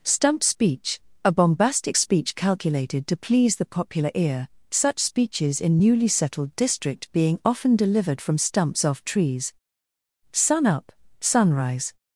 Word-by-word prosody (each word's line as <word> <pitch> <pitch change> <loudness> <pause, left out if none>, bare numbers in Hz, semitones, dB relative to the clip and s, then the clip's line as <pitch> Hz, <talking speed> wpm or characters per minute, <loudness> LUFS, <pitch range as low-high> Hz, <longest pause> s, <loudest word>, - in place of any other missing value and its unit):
Stump 295 +1 +2
speech, 185 - +1 0.2
a 195 - +4
bombastic 180 - +2
speech 175 -7 +2
calculated 150 -8 -2
to 175 - -2
please 235 +2 +2
the 185 - -3
popular 165 -3 -4
ear, 135 -7 -2 0.2
such 280 0 +2
speeches 160 - -1
in 165 0 +2
newly 230 +4 +4
settled 150 -6 -1
district 195 - -2
being 165 0 +1
often 245 +2 +2
delivered 200 -9 0
from 160 -2 -2
stumps 165 0 0
off 140 -3 -2
trees. 135 -10 -2 0.8
Sun 305 -3 +3
up, 165 -11 -2 0.3
sunrise. 135 - +1
175 Hz, 135 wpm, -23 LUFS, 145-225 Hz, 0.8 s, a